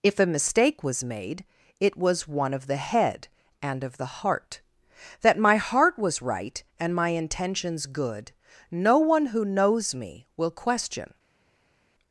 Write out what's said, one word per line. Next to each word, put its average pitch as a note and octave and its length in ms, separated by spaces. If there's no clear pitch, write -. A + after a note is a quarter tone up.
If G3+ 160
a G3 60
mistake A3 580
was C3 200
made, A#2+ 420
it G3 160
was F3+ 320
one C#3+ 260
of C3+ 140
the C#3 100
head E3+ 500
and C3+ 220
of B2+ 140
the - 240
heart. - 400
That - 160
my G#3+ 200
heart C#4+ 400
was G3 240
right A2+ 420
and E3+ 160
my E3+ 140
intentions E3+ 760
good, C3 460
no G3 280
one D#4 300
who A3 180
knows G3+ 500
me A2+ 300
will E3 140
question. - 640